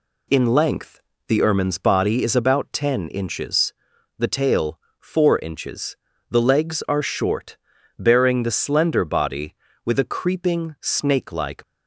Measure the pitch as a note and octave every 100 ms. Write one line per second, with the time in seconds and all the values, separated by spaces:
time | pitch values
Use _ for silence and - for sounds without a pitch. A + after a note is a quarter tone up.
0 | _ _ _ C3+ A#2+ B2+ D#3 F2+ - _
1 | _ _ _ A2 G#2+ G2 F#2+ F2+ A#2 F#2+
2 | G2 A#2 G#2+ B2+ A#2+ C#3 - - D3 B2
3 | E2 - F#2+ - - - - _ _ _
4 | _ - A2+ - C#3 G2+ D#2 - _ _
5 | - - D3+ A2+ E2 D#2 - - - -
6 | _ _ _ A#2+ A#2+ C#3+ D#3+ D#3 - D3
7 | C#3+ - G2+ D#2+ - - _ _ _ -
8 | F#2+ B2 B2+ B2+ A#2 - - D3 E3+ A#2+
9 | E2 D#2+ D2 C#2 D2+ _ _ _ - A#2
10 | - - F3+ F#3 F3+ E3+ E3 D3+ - -
11 | C#3+ C3+ - E2 C#2+ D2 _ _